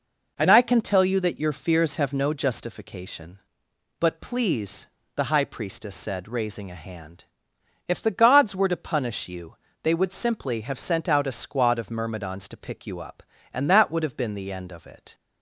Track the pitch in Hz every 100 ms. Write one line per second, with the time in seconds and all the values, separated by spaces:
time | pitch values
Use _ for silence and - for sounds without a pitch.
0 | _ _ _ - 165 214 247 240 - 196
1 | 190 190 180 131 151 143 - 165 165 -
2 | 139 135 139 151 139 - 117 - - 95
3 | 92 - 82 98 _ _ _ _ _ _
4 | 165 - - 240 226 127 101 - - _
5 | _ - 127 151 139 - 101 - 104 -
6 | - 92 90 120 107 104 98 87 85 87
7 | 78 85 - _ _ _ _ _ - 175
8 | 226 - 233 285 226 185 190 170 - 156
9 | 123 - - 90 82 _ _ _ 156 165
10 | 185 - 240 226 139 113 117 131 - 165
11 | 165 147 139 - - 139 123 117 107 113
12 | 113 110 95 95 - - - 113 - 90
13 | 76 - _ _ _ 127 143 190 - 165
14 | 156 - 113 101 95 95 90 85 - -
15 | - - _ _